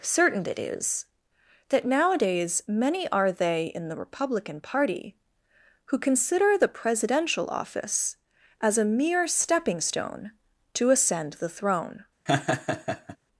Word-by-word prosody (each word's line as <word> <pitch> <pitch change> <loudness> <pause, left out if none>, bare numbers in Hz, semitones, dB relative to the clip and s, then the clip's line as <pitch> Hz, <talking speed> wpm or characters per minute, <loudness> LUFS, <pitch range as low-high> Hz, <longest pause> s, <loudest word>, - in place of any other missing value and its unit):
Certain 345 +1 +3
it - - -5
is 485 -1 -2 0.6
that 265 -3 +2
nowadays 235 - +2
many 275 - 0
are 195 -1 +2
they 170 -3 -1
in 165 - -8
the 160 - -8
republican 215 - -5
party 275 - -2 0.7
who 270 - -2
consider 325 +11 +4
the - - +4
presidential 240 +8 0
office - - -2 0.5
as 215 0 +3
a 220 - +3
mere 315 +11 +2
stepping 335 - +2
stone 205 +6 -3 0.4
to 245 +1 +2
ascend 180 - +4
the 170 +2 -6
throne. 180 0 -3
245 Hz, 115 wpm, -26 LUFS, -, 0.7 s, consider